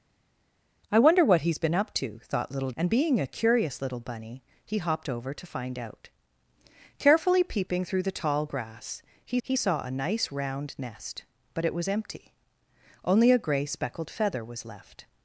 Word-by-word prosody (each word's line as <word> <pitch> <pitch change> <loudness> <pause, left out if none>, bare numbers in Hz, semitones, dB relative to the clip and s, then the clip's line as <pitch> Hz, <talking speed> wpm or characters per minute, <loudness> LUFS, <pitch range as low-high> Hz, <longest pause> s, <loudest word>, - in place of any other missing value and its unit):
"I 220 - +6
wonder 325 +7 +8
what 180 - +6
he's 165 -2 0
been 165 0 +1
up 205 +3 -1
to?" 115 -4 -3
thought - - -3
Little 135 -1 -3
And, 175 +2 0
being 270 0 +3
a 135 - -1
curious 225 - +1
little 130 -2 -4
bunny, 120 +1 -10 0.2
he 215 - -4
hopped 160 -6 -2
over 130 +2 -4
to 180 - -12
find 125 -3 -6
out. 115 -3 -10 0.9
Carefully 345 +5 +6
peeping 185 - -2
through 185 +1 -1
the 195 - -1
tall 150 -4 -1
grass 115 -6 -7 0.2
he 250 - -1
he 260 - -2
saw 190 - +1
a 125 - -7
nice 160 - -1
round 140 0 -5
nest, 125 -5 -8 0.3
but 165 - -3
it 165 - +1
was 170 +2 -3
empty. 215 +2 -4 0.7
Only 225 +7 +6
a 250 - +6
gray 145 - 0
speckled 145 +2 -5
feather 205 - -2
was 120 0 -9
left. 105 -4 -15
160 Hz, 175 wpm, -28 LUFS, 130-210 Hz, 0.9 s, wonder